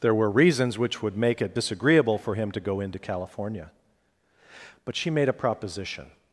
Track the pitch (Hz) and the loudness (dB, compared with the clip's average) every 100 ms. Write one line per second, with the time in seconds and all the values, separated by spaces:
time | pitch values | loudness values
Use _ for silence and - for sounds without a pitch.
0 | 120 110 107 104 175 131 127 107 120 - | 4 4 4 6 6 4 -2 0 -4 -2
1 | 107 98 117 117 101 120 - 95 131 160 | -4 0 0 0 -2 -4 -4 -2 4 4
2 | 117 107 - 101 107 101 95 98 98 95 | 4 0 -2 -2 -4 -4 -4 -4 -4 -8
3 | - 92 90 - 104 107 80 _ _ _ | -6 -6 -6 -8 -8 -8 -12 _ _ _
4 | _ _ _ _ _ - - _ - - | _ _ _ _ _ -20 -20 _ -10 -4
5 | 175 156 139 - 123 107 101 92 92 - | -2 2 2 2 -2 -2 -6 -8 -10 -12
6 | 69 _ _ | -16 _ _